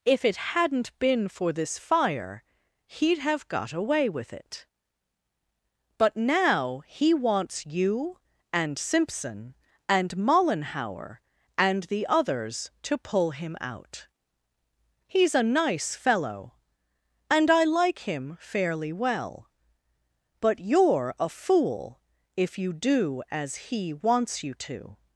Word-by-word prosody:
If 255 Hz, 0 st, +4 dB
it 195 Hz, -, +4 dB
hadn't 270 Hz, -, -1 dB
been 255 Hz, -5 st, +2 dB
for 180 Hz, -3 st, -3 dB
this 160 Hz, 0 st, -3 dB
fire 330 Hz, 0 st, 0 dB, 0.4 s
he'd 325 Hz, +2 st, +1 dB
have 300 Hz, 0 st, -2 dB
got -, -, -4 dB
away 255 Hz, -, +1 dB
with -, -, -8 dB
it; -, -, -13 dB, 1.3 s
but 220 Hz, -1 st, +4 dB
now 225 Hz, -, +2 dB
he 310 Hz, +3 st, +3 dB
wants 215 Hz, -, -1 dB
you 205 Hz, -, -1 dB, 0.3 s
and 160 Hz, -5 st, -1 dB
Simpson 130 Hz, -, -2 dB, 0.3 s
and 185 Hz, -1 st, +2 dB
Mollenhauer 210 Hz, -, 0 dB, 0.4 s
and 190 Hz, 0 st, +3 dB
the 205 Hz, +4 st, -3 dB
others 120 Hz, -, 0 dB
to 290 Hz, -, -2 dB
pull 190 Hz, -, 0 dB
him 160 Hz, +2 st, -9 dB
out. -, -, -11 dB, 1.0 s
He's 360 Hz, -5 st, +3 dB
a 265 Hz, -, +5 dB
nice 310 Hz, +8 st, +1 dB
fellow, 155 Hz, -, -1 dB, 0.7 s
and 310 Hz, +2 st, +6 dB
I 325 Hz, 0 st, +7 dB
like 345 Hz, +2 st, +2 dB
him 155 Hz, -, -7 dB
fairly 165 Hz, -6 st, -2 dB
well; 235 Hz, +5 st, -4 dB, 0.9 s
but 220 Hz, -2 st, +2 dB
you're 320 Hz, -, +3 dB
a -, -, 0 dB
fool 375 Hz, -3 st, 0 dB, 0.3 s
if 185 Hz, 0 st, -1 dB
you 185 Hz, -2 st, -3 dB
do 175 Hz, -, 0 dB
as 145 Hz, -3 st, -6 dB
he 200 Hz, -11 st, -4 dB
wants 235 Hz, +9 st, 0 dB
you 135 Hz, -4 st, -7 dB
to. -, -, -11 dB
215 Hz, 120 wpm, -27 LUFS, -, 1.3 s, I